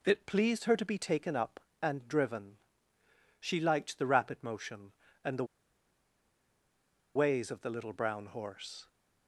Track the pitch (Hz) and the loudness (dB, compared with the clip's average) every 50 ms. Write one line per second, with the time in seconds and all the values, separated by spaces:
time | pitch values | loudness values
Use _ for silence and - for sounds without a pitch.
0 | _ - 202 - _ - - 196 214 233 233 214 - 226 240 - 208 180 214 185 | _ 4 2 2 _ -2 2 2 4 4 2 0 2 2 2 2 2 -4 -4 -6
1 | - - 170 147 - 180 151 123 113 - _ - _ _ _ _ - 160 143 139 | 0 0 0 0 0 -2 0 0 -2 -2 _ -20 _ _ _ _ -2 -2 -2 -4
2 | 120 117 151 151 139 117 117 107 101 98 101 _ _ _ _ _ _ _ _ _ | -6 0 2 2 2 2 -2 -8 -8 -12 -20 _ _ _ _ _ _ _ _ _
3 | _ _ _ _ _ _ _ _ - - 196 165 156 165 156 147 - - - - | _ _ _ _ _ _ _ _ -4 -2 -2 2 2 2 2 2 0 -6 -4 -2
4 | 139 127 139 127 120 - 120 - - 117 110 104 - - 120 101 101 98 _ _ | 2 6 6 4 4 2 -10 -8 -6 -6 -6 -6 -8 -10 -12 -12 -16 -20 _ _
5 | _ _ _ _ _ 143 131 123 127 - _ _ _ _ _ _ _ _ _ _ | _ _ _ _ _ -6 -4 -4 -4 -6 _ _ _ _ _ _ _ _ _ _
6 | _ _ _ _ _ _ _ _ _ _ _ _ _ _ _ _ _ _ _ _ | _ _ _ _ _ _ _ _ _ _ _ _ _ _ _ _ _ _ _ _
7 | _ _ _ 135 147 143 139 127 113 - 117 - - 123 113 117 113 110 98 - | _ _ _ 2 4 4 2 0 -2 -4 -8 -8 -6 -6 -6 -6 -8 -10 -6 -2
8 | 117 110 107 104 104 98 - 120 107 101 98 - - - - - - _ _ _ | -2 -2 -2 -4 -10 -10 -10 -8 -8 -8 -10 -12 -16 -14 -14 -16 -20 _ _ _
9 | _ _ _ _ _ | _ _ _ _ _